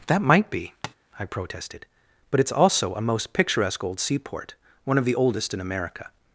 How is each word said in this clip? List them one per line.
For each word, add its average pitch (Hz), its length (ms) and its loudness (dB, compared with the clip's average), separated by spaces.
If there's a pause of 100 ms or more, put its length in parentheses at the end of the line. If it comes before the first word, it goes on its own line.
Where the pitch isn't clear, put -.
"That 175 160 2
might 156 260 6
be," 87 240 -8 (440)
I 104 60 -6
protested. 90 640 -10 (440)
"But 135 120 4
it's 135 100 0
also 131 420 2
a 107 80 -4
most 113 300 -2
picturesque 104 500 0
old 92 160 -4
seaport, - 580 -6 (280)
one 135 140 2
of 127 80 2
the 123 100 2
oldest 123 400 2
in 98 60 -4
America. 92 500 -6 (240)